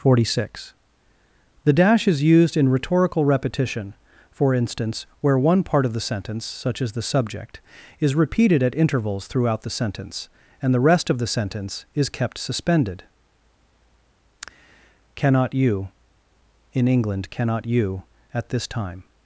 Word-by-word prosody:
Forty 125 -5 +4
six. - - -11 0.9
The 150 - +5
dash 210 +8 +5
is 155 -7 +3
used 165 +1 +6
in 140 -4 +4
rhetorical 170 +5 +1
repetition; 130 -6 -1 0.4
for 135 -2 +1
instance, 115 -2 -3
where 140 -2 +3
one 165 +8 +4
part 145 -6 +1
of 120 - -2
the 115 - -4
sentence, 110 +2 -5
such 120 +2 -5
as 120 -5 -3
the 115 - -5
subject, 125 -5 -3 0.4
is 145 -3 +1
repeated 165 - +3
at 125 - +1
intervals 120 -11 -1
throughout 120 -4 -1
the 115 - -8
sentence, 110 -5 -6 0.3
and 130 -1 +1
the 125 - +3
rest 160 +5 +4
of - - -1
the 120 - -2
sentence 100 -2 -5
is 145 -3 0
kept 125 -2 -5
suspended. 130 - -1 2.1
Cannot 130 -2 +2
you, 110 -8 0 0.8
in 125 -2 +2
England 105 -7 0
cannot 115 -2 -3
you, 105 -6 -1 0.3
at 120 - -5
this 125 -2 -3
time 95 -5 -8
125 Hz, 145 wpm, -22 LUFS, 110-145 Hz, 2.1 s, used